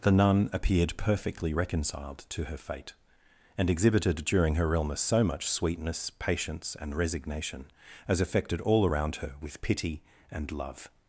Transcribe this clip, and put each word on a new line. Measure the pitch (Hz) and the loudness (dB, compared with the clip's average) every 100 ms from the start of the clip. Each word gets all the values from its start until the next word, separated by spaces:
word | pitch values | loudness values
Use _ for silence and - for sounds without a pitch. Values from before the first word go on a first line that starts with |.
The | 104 | 6
nun | 95 101 98 101 | 6 6 4 2
appeared | 90 - 92 85 - | 0 2 4 2 0
perfectly | 107 101 90 - 82 | 0 0 -2 -4 -2
reconciled | 76 90 82 76 76 71 65 - | 0 0 -2 -2 -6 -10 -14 -10
to | - | -8
her | 76 76 | -6 -8
fate, | - 69 - - _ _ _ _ _ - | -8 -10 -12 -20 _ _ _ _ _ -2
and | 90 | 0
exhibited | 85 113 107 92 78 | 4 4 4 2 -2
during | 76 98 80 | 2 2 4
her | 78 82 | 2 2
illness | 82 76 73 | 2 0 -4
so | - 113 | 0 2
much | 104 71 - | 2 -2 -6
sweetness, | - 85 85 80 82 - _ | -2 -2 -2 -6 -6 -10 _
patience, | - 87 - 82 - - | -4 -2 -4 -8 -10 -10
and | 73 | -8
resignation | 73 85 80 78 76 - 67 67 _ - - - | -2 -2 -2 -6 -8 -8 -10 -16 _ -20 -16 -2
as | 87 | 0
affected | 90 104 - 85 | 2 0 0 -4
all | - 110 | 2 4
around | 95 73 78 - | 4 2 -2 -4
her | 71 69 | -10 -10
with | 76 - | -14 -10
pity | - 107 85 76 _ _ _ | -4 -2 -2 -8 _ _ _
and | 80 76 | -8 -6
love. | 71 69 65 - _ | -6 -8 -10 -20 _